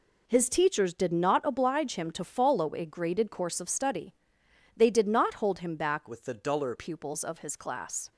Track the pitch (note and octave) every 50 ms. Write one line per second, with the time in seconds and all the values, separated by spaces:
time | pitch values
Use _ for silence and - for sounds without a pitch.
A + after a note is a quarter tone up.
0 | _ _ _ _ _ _ A3+ B3+ A#3+ - - E4 F4+ F#4+ - - G3 F3+ E3 -
1 | F#3+ F3 E3+ E3+ F3 F#3 A3+ D4 - D4+ A#3+ C4 B3+ C4 C4+ D4+ D#4+ A#3 - -
2 | E3 E3 E3+ - E3+ - - - B3 C#4 C#4+ G3 D#3+ D3 - - E3+ D#3 - F3
3 | E3+ E3 F3+ F#3+ A3+ G#3 - - F3+ E3+ - - F3+ - - - C4+ C4+ B3+ -
4 | G3+ - _ _ _ _ _ _ _ _ _ _ _ _ _ - A3+ A#3+ F#3+ A3+
5 | G#3 G3+ G#3+ A#3+ D#4+ A4 - - A3+ G3+ F#3 E3 F3 F3 D#3+ D3+ D#3+ D3+ D3 D#3
6 | _ - A#2 A2+ _ - B2 G#2+ - C#3+ C#3+ D3+ C#3+ B2 A2+ - - - D#3+ D#3
7 | - C#3+ D3+ - - - E3 - - D3+ - _ - E3 B2+ A2+ E2 - - -
8 | - - _